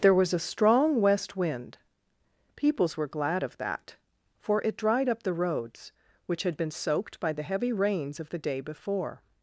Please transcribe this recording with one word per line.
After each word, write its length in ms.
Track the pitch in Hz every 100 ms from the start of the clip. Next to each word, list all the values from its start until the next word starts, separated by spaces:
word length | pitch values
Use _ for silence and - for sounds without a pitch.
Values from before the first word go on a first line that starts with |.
There 120 | 196
was 180 | 185 180
a 60 | 175
strong 600 | - - 214 240 311 277
west 360 | 202 202 -
wind; 420 | 190 170 123 123 - _ _ _ _ _ _ _
peoples 420 | - 294 294 170 -
were 100 | 151
glad 360 | 156 147 180
of 140 | 135 -
that, 400 | 107 85 - - _ _ _ _
for 220 | - 208
it 120 | 220
dried 320 | - 214 240 262
up 140 | 226
the 100 | 190
roads, 580 | 165 175 143 117 - - _ _ _
which 180 | - 175
had 140 | 180 156
been 140 | 160
soaked 480 | - - 151 214 -
by 140 | 170
the 100 | 151
heavy 320 | 143 196 247
rains 460 | 214 202 190 143 147
of 80 | 156
the 100 | 170
day 220 | 147 135
before. 600 | 143 156 - 196 135 117 _ _